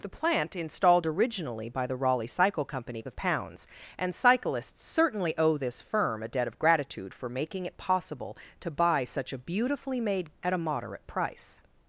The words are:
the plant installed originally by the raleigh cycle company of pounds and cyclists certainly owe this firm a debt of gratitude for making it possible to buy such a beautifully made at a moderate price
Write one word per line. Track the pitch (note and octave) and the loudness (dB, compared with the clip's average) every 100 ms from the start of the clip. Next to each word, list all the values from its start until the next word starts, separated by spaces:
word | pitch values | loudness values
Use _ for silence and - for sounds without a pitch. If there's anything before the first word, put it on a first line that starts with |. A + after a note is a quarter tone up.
the | G3 | -12
plant | - E4 F3 - | -2 0 0 0
installed | F#3 D#3+ - F3+ F3 | -4 -4 4 6 6
originally | E3 D#3 A#3+ G#3+ D3 A2+ A2+ | 4 2 0 0 -4 -4 -4
by | C3 | -4
the | B2+ | -2
raleigh | B2+ C3 B2+ | 2 2 2
cycle | A2+ - F#3+ - | 0 2 2 2
company | C3+ C3+ A#2+ A#2 A#2+ | -4 -4 -6 -8 -8
of | |
pounds | - F#3 D3 F2+ E2+ - - - - | -4 0 0 -2 -8 -10 -12 -18 -4
and | F3+ | -4
cyclists | F3 B3 B3 E3 C3 - - | 4 4 4 2 -2 -2 -4
certainly | - - D#4+ G#3+ F3 D#3+ | 0 2 2 2 -2 2
owe | D#3+ D3+ | 2 2
this | B2+ - | -2 -4
firm | - G#3+ D#3 A2 | -2 0 0 -2
a | A2+ | -2
debt | B2+ A#2+ | -2 -2
of | - | 2
gratitude | D#3+ D#3+ C#3 - F#2+ | 4 4 2 -6 -8
for | - B2 | -8 -6
making | B2 D#3 F#3+ F3+ | -4 -4 -4 -8
it | - | -8
possible | - F#3 - C3 G#2 - - - | 0 0 0 -6 -10 -10 -18 -10
to | E3+ | -8
buy | D3 E3+ D3+ | 2 2 4
such | B2+ D3+ C3+ | 2 0 -2
a | C3 | -8
beautifully | B2+ F#3 B3 C#4+ C#4 C4 | -4 -2 0 -2 -4 -2
made | A3 G3 D#3+ _ | 0 -2 -4 _
at | F3+ | -2
a | F3+ | 0
moderate | E3 C3+ G#2+ G2 - | 0 -2 -4 -10 -6
price | - E3+ - - - _ _ | -4 -4 -2 -6 -6 _ _